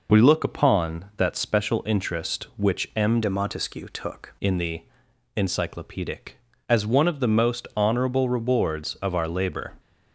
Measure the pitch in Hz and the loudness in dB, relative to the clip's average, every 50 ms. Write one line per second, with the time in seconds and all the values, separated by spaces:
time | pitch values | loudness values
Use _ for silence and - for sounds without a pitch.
0 | _ - 107 107 113 139 156 160 - - - - - 135 110 90 82 80 82 85 | _ 6 6 8 8 8 6 4 2 -6 0 2 4 4 4 4 2 -2 -4 -8
1 | 92 - _ - 95 90 - - - - - 104 104 - 120 110 - 107 107 101 | -10 -12 _ 0 0 0 0 -4 -4 0 0 0 0 0 -2 -2 0 0 0 0
2 | 95 - 85 82 82 - - - - - _ - 101 98 92 - - - _ 110 | 0 -2 -6 -6 -4 -6 -8 -8 -10 -16 _ 0 0 0 2 0 -6 -6 _ 0
3 | 104 107 117 117 107 101 98 98 101 101 - 92 - - - - - 98 - - | 0 2 2 0 0 0 -2 -2 -4 -4 -4 -8 -8 -8 -10 -12 -12 -12 -14 -8
4 | - 87 - - - - - _ - 98 95 87 87 82 82 82 - _ _ _ | -8 -8 -10 -10 -18 -20 -10 _ 0 0 0 0 -2 -4 -6 -8 -12 _ _ _
5 | _ _ _ _ _ _ _ 107 98 95 - - 87 82 - 85 82 - - 95 | _ _ _ _ _ _ _ -2 -2 -2 -2 -4 -4 -4 -6 -12 -14 -10 -8 -8
6 | 90 - 76 - _ - - _ _ _ _ _ _ - 120 110 104 107 117 139 | -6 -6 -8 -10 _ -20 -20 _ _ _ _ _ _ 0 0 0 2 2 2 2
7 | 156 175 160 139 131 110 107 110 117 120 117 - - - - 107 104 107 117 123 | 2 2 0 0 0 2 2 2 2 0 -2 -4 -12 -8 -2 0 0 2 2 0
8 | 127 131 123 135 131 123 123 120 113 123 127 120 98 82 78 78 76 - - - | -2 0 0 -2 0 0 -2 -2 0 0 0 2 2 0 -2 -4 -6 -10 -10 -6
9 | 98 98 87 87 80 80 85 92 95 90 71 - - - - - _ _ _ _ | -4 -2 0 0 -2 -2 -2 -2 -2 -2 -4 -6 -10 -10 -14 -18 _ _ _ _
10 | _ _ | _ _